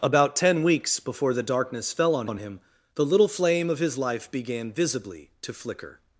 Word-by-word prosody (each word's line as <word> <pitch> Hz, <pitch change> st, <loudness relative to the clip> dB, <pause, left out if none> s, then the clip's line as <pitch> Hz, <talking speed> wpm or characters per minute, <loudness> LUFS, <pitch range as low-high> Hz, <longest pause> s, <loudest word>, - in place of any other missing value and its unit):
About 145 Hz, -1 st, +4 dB
ten 180 Hz, -3 st, +4 dB
weeks 165 Hz, -3 st, +2 dB
before 130 Hz, +1 st, -2 dB
the 125 Hz, 0 st, -2 dB
darkness 125 Hz, -2 st, -3 dB
fell 165 Hz, -1 st, +2 dB
on 125 Hz, -6 st, -4 dB
on 110 Hz, -1 st, -6 dB
him 100 Hz, -2 st, -12 dB, 0.4 s
the 150 Hz, -, +1 dB
little 200 Hz, +7 st, +5 dB
flame 170 Hz, -3 st, +1 dB
of 160 Hz, -2 st, -2 dB
his 165 Hz, -6 st, -1 dB
life 125 Hz, -4 st, -4 dB
began 120 Hz, -4 st, -7 dB
visibly 105 Hz, -, -4 dB
to -, -, -9 dB
flicker. -, -, -12 dB
135 Hz, 195 wpm, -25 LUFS, 120-165 Hz, 0.4 s, little